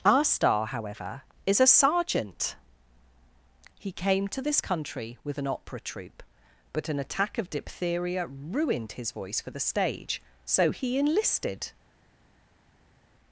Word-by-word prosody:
Our 275 +3 +6
star, 110 - +3
however, 110 +3 -7 0.2
is 200 +5 +4
a 260 - +8
sergeant! 275 - +5 1.2
He 195 - -7
came 195 +2 0
to 265 - -4
this 295 +2 +3
country 145 -9 -2
with 145 0 -5
an 140 - -3
opera 135 - -6
troupe, - - -10 0.5
but 155 - -4
an 150 -2 -2
attack 195 - -2
of 200 -6 -3
diphtheria 175 +3 -3
ruined 140 - -3
his 120 -3 -5
voice - - -4
for - - -10
the - - -10
stage, - - -1 0.2
so - - +4
he 255 0 -3
enlisted! 310 +10 +1
180 Hz, 130 wpm, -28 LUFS, -, 1.2 s, a